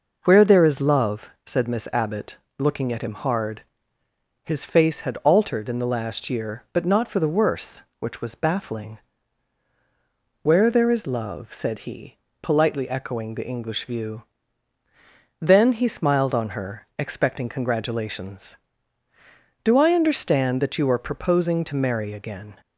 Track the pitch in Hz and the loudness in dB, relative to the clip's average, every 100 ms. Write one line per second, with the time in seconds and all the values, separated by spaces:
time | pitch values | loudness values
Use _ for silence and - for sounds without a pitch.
0 | _ _ - 196 208 190 160 139 139 143 | _ _ 6 6 8 8 8 4 2 4
1 | 110 107 - _ - 135 117 117 - 120 | 2 -2 -10 _ -4 -2 -2 -4 -2 -2
2 | 107 104 - - _ - 143 143 131 113 | -2 -6 -10 -18 _ -2 -2 0 -4 -2
3 | 117 104 139 117 107 107 _ _ _ _ | -6 -4 -2 -2 -2 -8 _ _ _ _
4 | _ _ _ _ - 151 - 170 160 - | _ _ _ _ -8 -6 2 4 4 0
5 | 139 117 147 190 208 113 107 120 123 120 | -6 0 4 4 2 -6 -4 -4 -2 -2
6 | 113 - - 120 110 117 _ 175 175 202 | -4 -8 -6 -4 -4 -8 _ -4 0 0
7 | 233 202 156 175 208 85 - - _ _ | 0 -2 0 0 0 -2 -8 -14 _ _
8 | 117 - 117 - 156 190 - 110 104 113 | -10 -8 -10 -4 -2 -2 -6 -10 -10 -16
9 | _ _ _ _ _ _ _ _ _ _ | _ _ _ _ _ _ _ _ _ _
10 | _ _ _ _ 147 170 226 233 233 233 | _ _ _ _ 2 4 4 2 2 0
11 | 151 123 107 78 - - 120 110 - - | -2 -4 -4 -8 -12 -6 -4 -4 -10 -12
12 | - _ _ _ - 151 156 143 127 131 | -16 _ _ _ 0 2 2 0 -6 -6
13 | - 117 110 113 - 123 113 107 - 117 | -6 -6 -6 -8 -6 -6 -6 -8 -6 -6
14 | 110 110 _ _ _ _ _ _ _ _ | -6 -8 _ _ _ _ _ _ _ _
15 | _ _ _ _ 160 196 240 220 240 - | _ _ _ _ 6 6 6 2 -2 0
16 | 147 143 135 123 110 107 98 107 _ - | 2 2 2 0 -2 -6 -8 -10 _ -8
17 | 143 - 131 - 120 - 123 117 110 113 | -8 -2 -2 -2 -8 -4 -2 -2 -2 -6
18 | 107 - 95 98 - - _ _ _ _ | -6 -8 -12 -14 -20 -20 _ _ _ _
19 | _ _ - _ _ _ - 247 320 349 | _ _ -20 _ _ _ 2 4 4 4
20 | 320 - - 143 131 127 135 - 139 120 | 2 0 0 0 2 0 -2 -2 0 0
21 | - - - 175 170 165 160 143 131 117 | -2 -6 0 0 0 -2 -2 -2 -2 -2
22 | 104 104 110 95 104 101 _ | -6 -8 -10 -12 -14 -20 _